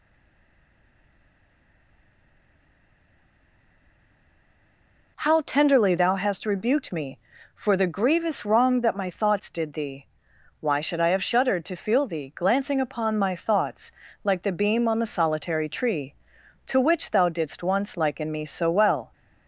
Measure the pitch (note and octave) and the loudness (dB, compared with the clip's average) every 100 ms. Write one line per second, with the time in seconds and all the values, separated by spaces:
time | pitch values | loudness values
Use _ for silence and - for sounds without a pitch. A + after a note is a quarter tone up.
0 | _ _ _ _ _ _ _ _ _ _ | _ _ _ _ _ _ _ _ _ _
1 | _ _ _ _ _ _ _ _ _ _ | _ _ _ _ _ _ _ _ _ _
2 | _ _ _ _ _ _ _ _ _ _ | _ _ _ _ _ _ _ _ _ _
3 | _ _ _ _ _ _ _ _ _ _ | _ _ _ _ _ _ _ _ _ _
4 | _ _ _ _ _ _ _ _ _ _ | _ _ _ _ _ _ _ _ _ _
5 | _ - D4+ D#4+ - C#4 D4 C4+ G3+ F3 | _ -4 2 2 2 2 4 6 4 4
6 | F3+ F#3+ G#3 G3 A3 G3 A3 D4 - E3 | 2 2 -2 -2 -4 -2 0 -2 -2 -6
7 | C#3 C#3 _ - - _ - F#3 F#3 F3 | -6 -12 _ -20 -20 _ 0 2 0 2
8 | A#3+ E4 E4 - G#3 A3 B3+ B3+ A3+ F#3+ | 2 2 0 -4 2 2 4 2 0 0
9 | F#3 - G#3+ G#3 - - D#3 D3+ C#3+ C3+ | -6 -2 0 0 -2 -6 -6 -4 -8 -8
10 | _ _ _ _ - _ - C#3+ D3 E3 | _ _ _ _ -20 _ -2 -2 -2 0
11 | E3+ F#3+ - A#3 C4 F3+ - F3+ - A#3+ | 0 0 0 0 2 -2 -4 -8 -2 0
12 | B3+ E3 C3+ - F3+ C4 C4+ C4+ C4 - | 0 -6 -8 -2 0 0 0 -2 -2 -4
13 | A3 G#3+ G3 F3 - G3+ C#3 - - _ | -2 0 -2 -2 0 0 0 -4 -10 _
14 | - - G3+ F#3+ G#3 F3+ G#3 A3+ A#3 A3+ | -20 -6 -2 -2 -2 -2 0 0 0 0
15 | A3+ - D#3+ D#3 - D#3+ D#3 - B3 E3+ | -2 0 0 0 -2 -4 -4 -2 -2 -2
16 | C#3 _ _ - - _ - C4 C4 E4 | -6 _ _ -20 -20 _ -2 2 2 0
17 | - G3+ F3+ E3 D#3+ - F3 G3 G3+ F3 | 2 2 2 0 -4 -2 -2 0 -2 0
18 | D#3 - D#3 D#3 D3+ - E3 F3 G#3 C#3 | -2 0 -4 -4 -6 -2 0 4 4 2
19 | A#2 _ _ _ | -4 _ _ _